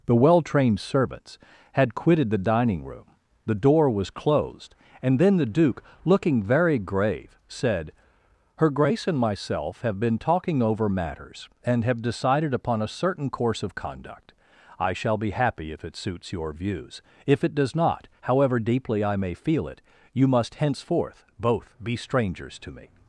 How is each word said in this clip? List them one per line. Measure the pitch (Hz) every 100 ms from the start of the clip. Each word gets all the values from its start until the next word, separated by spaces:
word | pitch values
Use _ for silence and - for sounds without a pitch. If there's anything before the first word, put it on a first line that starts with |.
The | -
well | 120 143 175
trained | 147 143 127 101
servants | - 139 120 120 - - - - _
had | - 127
quitted | - 160 165 117
the | 104
dining | 95 113 123 85
room, | 67 62 - _ _ _
the | -
door | 107 135 151 147
was | 101 92
closed, | - 147 143 69 - - _ _ -
and | 127 131
then | 190 190
the |
duke, | 123 104 156 - - -
looking | 160 196 180 127
very | 98 139 175 139
grave, | 90 98 104 87 - _ _
said: | - 127 95 78 _ _ _ _ _ _
"Her | - 160
grace | 139 147 226 -
and | 147
myself | 117 101 - 90 76 -
have | 120 98
been | 117 113
talking | - 180 180 147
over | 113 107 107
matters, | 95 80 - - - - _
and | - 120
have | 117 120
decided | 117 - 131 143 160
upon | 120 - 110
a | 107
certain | - 180 180 135
course | - 120 110
of | 101
conduct. | - 151 131 67 110 _ _ _ _ - -
I | 90
shall | 92 120 107
be | 107
happy | 101 120 - 78
if | 76
it | 85
suits | - 107 87 -
your | 90 80
views, | 76 95 90 - - _ _ -
if | 139
it | 165
does | 151 135
not, | 160 165 80 - _
however | - 131 139 123
deeply | 110 127 - 104
I | 104 101
may | 95
feel | 85 - 113 73
it, | - _ _ _
you | 120 135
must | 123 113 -
henceforth | 151 131 - 165 76 - _ -
both | 113 107 - _
be | 107 117
strangers | - 131 104 82 67 -
to | -
me." | 65 - _